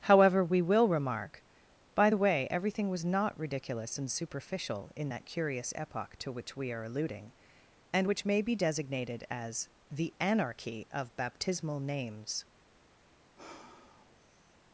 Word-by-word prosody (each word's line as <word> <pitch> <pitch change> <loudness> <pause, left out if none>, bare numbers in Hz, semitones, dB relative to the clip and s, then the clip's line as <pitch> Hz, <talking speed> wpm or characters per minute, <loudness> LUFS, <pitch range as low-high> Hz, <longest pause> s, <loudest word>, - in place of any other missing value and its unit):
However, 195 -1 +9
we 180 +1 +4
will 210 +7 +7
remark 130 - -1 0.5
by 210 +1 +8
the 215 0 +6
way, 185 -10 +4
everything 200 +2 0
was 180 -2 -2
not 195 +4 +1
ridiculous 135 -6 -4
and 135 -3 -3
superficial 140 - -5
in 150 -1 -4
that 120 -3 -6
curious 140 -8 -3
epoch 155 0 -7
to 135 - -6
which 120 +2 -9
we 130 -3 -4
are 115 -1 -6
alluding, 115 -3 -5 0.6
and 190 +2 +4
which 205 0 +1
may 205 +1 +3
be 235 +2 0
designated 135 - -1
as 115 -1 -4 0.2
the 160 +2 -3
anarchy 130 - 0
of 135 -4 -5
baptismal 150 +4 -2
names. 125 -7 -4
150 Hz, 135 wpm, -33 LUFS, 125-190 Hz, 0.6 s, However